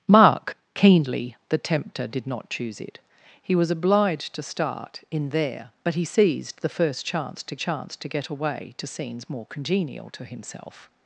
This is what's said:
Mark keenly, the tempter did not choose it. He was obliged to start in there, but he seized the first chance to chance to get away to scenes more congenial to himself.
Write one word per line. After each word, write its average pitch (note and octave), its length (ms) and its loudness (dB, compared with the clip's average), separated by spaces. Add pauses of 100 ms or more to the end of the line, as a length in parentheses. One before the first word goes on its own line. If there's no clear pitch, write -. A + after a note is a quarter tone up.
Mark G3 480 8 (180)
keenly, C3 640 6 (140)
the D#3 80 0
tempter C#3+ 500 -4
did A#2 200 -6
not B2+ 220 -8
choose A#2 320 -8
it. - 180 -12 (420)
He F#3 140 0
was E3+ 160 2
obliged F3+ 640 2
to D3 80 -8
start - 680 -6
in D3 200 -4
there, C3 420 -4 (120)
but E3+ 120 -2
he E3+ 100 0
seized D3 580 2
the E3 80 -2
first D3+ 360 -2
chance C#3+ 380 -6
to - 160 -10
chance - 380 -6
to - 120 -10
get C#3+ 200 -4
away C#3 500 -6
to - 80 -8
scenes B2 420 -10
more A#2+ 180 -8
congenial C#3 640 -4
to - 140 -14
himself. - 680 -16 (140)